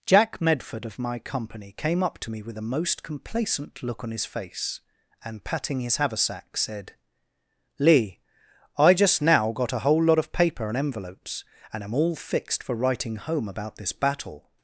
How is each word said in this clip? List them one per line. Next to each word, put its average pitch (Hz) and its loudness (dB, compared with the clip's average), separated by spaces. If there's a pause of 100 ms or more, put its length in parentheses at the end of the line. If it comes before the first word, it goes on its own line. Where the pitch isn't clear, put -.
Jack 214 6
Medford 131 0
of 110 -8
my 120 -2
company 107 -6
came 170 0
up - -2
to - -8
me 110 -6
with 107 -8
a 107 -6
most 135 -2
complacent 156 -6
look 120 -6
on 113 -6
his 110 -6
face, - -8 (440)
and 110 -10
patting 139 -4
his 123 -2
haversack, 110 -2
said, 104 -6 (840)
"Lee, 139 4 (580)
I 170 8
just 190 2
now 127 4
got 123 -2
a 120 -2
whole 151 4
lot 160 6
of 156 -2
paper 165 0
and 110 -2
envelopes, 113 -6 (280)
and 104 -6
am 104 -6
all 160 2
fixed - -4
for 123 -2
writing 120 0
home 139 -2
about 104 -6
this - -6
battle." 120 -4 (140)